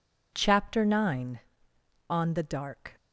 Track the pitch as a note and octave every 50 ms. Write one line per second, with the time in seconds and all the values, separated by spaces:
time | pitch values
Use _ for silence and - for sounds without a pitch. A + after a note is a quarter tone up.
0 | _ _ _ _ _ _ _ - - G#3+ G3+ G3+ - - - A3+ G#3+ G#3 G#3+ G#3+
1 | G#3+ F#3+ C#3 B2+ B2 B2 B2 A2+ _ _ _ _ _ _ _ _ _ _ _ _
2 | _ _ E3+ E3+ E3 E3 E3 F3 D#3+ - - C3+ C#3+ C#3 B2+ _ _ - - _
3 | _ _